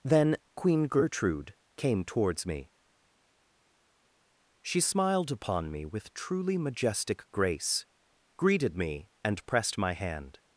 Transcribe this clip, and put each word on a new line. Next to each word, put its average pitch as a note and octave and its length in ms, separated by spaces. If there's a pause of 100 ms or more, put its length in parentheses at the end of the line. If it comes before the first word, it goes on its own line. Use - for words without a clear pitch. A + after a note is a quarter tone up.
Then D3+ 340 (180)
"Queen D#3 320
Gertrude" G2 680 (220)
came A2 260
towards F#2+ 420
me. D2 260 (1900)
She - 180
smiled F#3+ 520
upon F2+ 380
me D2+ 140
with F#2+ 300
truly F#3 440
majestic B2 760
grace, - 540 (500)
greeted D#3+ 400
me D#2+ 340 (140)
and G#2 220
pressed - 320
my F#2 160
hand. D#2 440 (180)